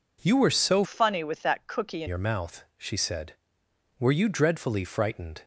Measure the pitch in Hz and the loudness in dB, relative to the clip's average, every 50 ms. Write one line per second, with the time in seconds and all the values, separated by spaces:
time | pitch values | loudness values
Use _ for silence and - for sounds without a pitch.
0 | _ _ _ _ - 165 240 277 247 165 - - - - 185 196 202 - - - | _ _ _ _ 2 2 4 6 4 4 4 2 2 2 2 2 2 0 2 2
1 | 226 214 202 170 160 151 160 - - 165 139 - _ - - - 208 - - 165 | 2 2 2 -2 -4 -4 -6 -2 0 0 0 0 _ -8 -6 -6 -6 -4 -8 -8
2 | 160 92 90 87 95 110 113 98 85 82 - - - _ _ _ - - 110 92 | -6 -4 -4 -2 0 -2 -2 -2 -4 -8 -12 -18 -20 _ _ _ -10 -6 -4 -4
3 | - - 92 80 78 92 - _ _ _ _ _ _ _ _ _ _ _ _ _ | -2 -4 -4 -6 -8 -10 -16 _ _ _ _ _ _ _ _ _ _ _ _ _
4 | 123 123 147 151 214 226 165 - 143 165 170 - - 135 107 101 92 - - - | 0 2 2 4 2 0 2 2 2 2 2 0 -2 -2 -2 -2 -4 -4 -2 -2
5 | 107 107 - - 87 82 78 - - | -2 -2 -2 -6 -10 -10 -12 -14 -16